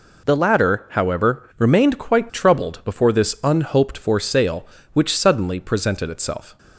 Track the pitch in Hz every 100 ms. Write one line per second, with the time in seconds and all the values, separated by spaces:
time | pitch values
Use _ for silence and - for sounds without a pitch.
0 | _ - - 147 180 208 92 101 - -
1 | 92 87 110 127 - - 117 175 285 254
2 | - 233 233 - 190 180 87 - - -
3 | 120 110 104 - 139 160 147 135 139 -
4 | - 107 - 135 98 82 - - _ -
5 | 156 - 196 139 90 92 - 107 110 98
6 | 82 80 - - - _ -